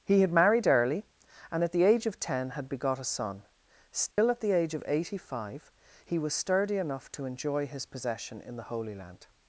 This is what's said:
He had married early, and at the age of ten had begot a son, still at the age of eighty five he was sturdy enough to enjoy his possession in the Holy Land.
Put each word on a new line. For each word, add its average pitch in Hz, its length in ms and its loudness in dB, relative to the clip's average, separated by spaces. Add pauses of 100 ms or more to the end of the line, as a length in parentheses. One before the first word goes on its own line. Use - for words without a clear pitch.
He 196 180 6
had 180 120 4
married 202 340 6
early, 135 380 4 (460)
and 170 120 0
at 170 80 -2
the 175 120 4
age 226 240 4
of 202 120 -4
ten 131 320 -4
had 135 160 -8
begot 131 320 -2
a 131 40 -10
son, 104 420 -6 (460)
still - 400 0
at 240 80 -2
the 208 120 0
age 170 220 2
of 156 140 -6
eighty 165 300 -2
five 117 540 -10 (340)
he 170 120 -2
was 151 160 -2
sturdy 196 440 0
enough 147 340 -6
to 139 140 -8
enjoy 143 420 -4
his 131 180 -10
possession 117 540 -8
in 120 160 -12
the 117 160 -10
Holy 113 240 -6
Land. 90 320 -16 (200)